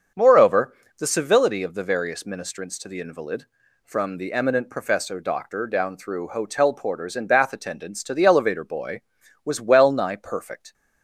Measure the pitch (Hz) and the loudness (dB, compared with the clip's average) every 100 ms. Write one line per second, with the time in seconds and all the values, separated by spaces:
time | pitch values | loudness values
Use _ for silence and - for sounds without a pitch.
0 | _ - 240 233 104 95 131 _ _ _ | _ 4 6 8 8 4 0 _ _ _
1 | 151 170 143 226 233 101 92 92 92 90 | -4 -4 2 2 4 -2 -6 -6 -2 -2
2 | 87 80 104 92 87 - 92 - 98 92 | -2 -8 -10 -10 -10 -12 -12 -12 -12 -12
3 | 85 85 73 113 - _ _ _ _ 110 | -12 -12 -8 -10 -10 _ _ _ _ -6
4 | 98 90 92 123 131 127 120 - - 98 | -4 -6 -6 -2 0 -2 -4 -10 -2 -2
5 | - 92 85 71 - 98 117 104 95 92 | -2 -8 -4 -6 -6 -8 -4 -2 -4 -6
6 | - 90 87 117 104 - 143 139 107 85 | -8 -8 -6 -8 -8 0 0 0 -6 -6
7 | 90 123 107 127 131 - - 80 82 104 | -8 -8 2 2 2 -4 -10 -10 -12 -12
8 | - 135 190 165 110 85 76 78 64 87 | -8 2 4 4 2 -4 -8 -8 -8 -12
9 | _ _ _ _ - 143 113 131 139 135 | _ _ _ _ -8 -6 4 6 6 4
10 | 92 104 - 95 - - - _ _ _ | -2 -4 -8 -8 -8 -18 -18 _ _ _